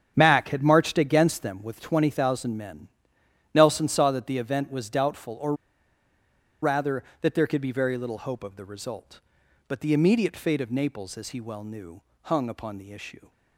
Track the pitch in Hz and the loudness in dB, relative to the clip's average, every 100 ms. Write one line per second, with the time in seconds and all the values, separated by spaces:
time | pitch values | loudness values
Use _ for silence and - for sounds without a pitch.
0 | _ - 160 139 - 139 147 156 - - | _ 4 6 6 2 0 4 4 4 0
1 | 139 156 165 - 107 95 110 - - 160 | 2 4 4 0 -8 -8 -12 -14 -4 0
2 | 151 143 131 127 123 110 104 76 - _ | 0 0 -2 -2 -6 -8 -10 -16 -20 _
3 | _ _ _ _ _ 156 156 - 151 - | _ _ _ _ _ 6 6 6 -2 2
4 | 143 131 113 131 117 139 139 131 107 139 | 2 2 -4 -6 -2 -4 -4 -8 -4 -2
5 | 139 143 - 110 147 147 _ _ _ _ | -2 -4 -14 -8 -4 -6 _ _ _ _
6 | _ _ _ _ _ _ 151 143 143 135 | _ _ _ _ _ _ 0 0 -2 -4
7 | - _ 160 165 151 147 135 123 131 127 | -8 _ 0 2 2 0 -2 0 0 0
8 | 123 107 135 123 101 98 98 104 127 104 | -6 -8 -8 -8 -10 -12 -16 -12 -10 -10
9 | _ - _ _ _ _ _ 135 151 147 | _ -20 _ _ _ _ _ -4 2 4
10 | 170 233 185 - 170 147 117 131 143 107 | 6 4 2 -2 -2 -2 -2 -2 -2 -6
11 | 95 - 107 127 113 104 107 110 87 85 | -12 -12 -10 -10 -10 -12 -12 -12 -14 -18
12 | _ _ - 156 120 110 110 98 98 104 | _ _ -4 -2 -2 -8 -10 -12 -14 -16
13 | - - - _ _ | -16 -18 -20 _ _